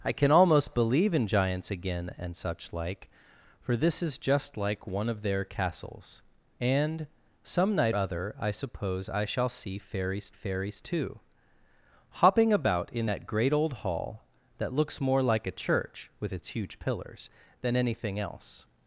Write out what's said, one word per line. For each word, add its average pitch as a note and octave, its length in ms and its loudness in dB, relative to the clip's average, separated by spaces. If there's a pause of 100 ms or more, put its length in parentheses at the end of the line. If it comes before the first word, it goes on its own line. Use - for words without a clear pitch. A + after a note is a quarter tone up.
I A#2+ 80 0
can C#3 200 4
almost D#3+ 420 6
believe C3+ 400 4
in B2+ 140 2
giants F#2+ 420 2
again, F2 480 -2
and F2+ 180 -6
such - 380 -6
like, E2+ 340 -4 (540)
for A#2+ 160 0
this D#3+ 240 2
is E3 160 -4
just - 400 0
like G2+ 300 -4
one G2+ 220 -2
of G#2+ 120 -4
their G2 220 0
castles; - 800 -6 (380)
and, D3 480 0 (360)
some G3 320 0
night A#2 200 4
other, F#2+ 460 -2
I G#2+ 100 0
suppose F#2+ 580 -4
I G#2 160 -2
shall B2 240 0
see F#2+ 300 -6
fairies F#2+ 520 -4
fairies F#2+ 520 -4
too, - 400 -4 (920)
hopping A3 400 6
about A2 400 2
in A2+ 140 -2
that G2+ 240 -2
great A#2 260 2
old D3+ 200 2
hall, F#2+ 480 -4 (360)
that A2 160 -2
looks D3 280 0
more C3+ 200 2
like A2+ 240 2
a F#2+ 60 -2
church, - 580 -4 (100)
with G2+ 140 -2
its - 160 -8
huge G#2 300 -6
pillars, - 500 -6 (320)
than A#2+ 140 0
anything A#2 420 0
else." - 480 -8 (220)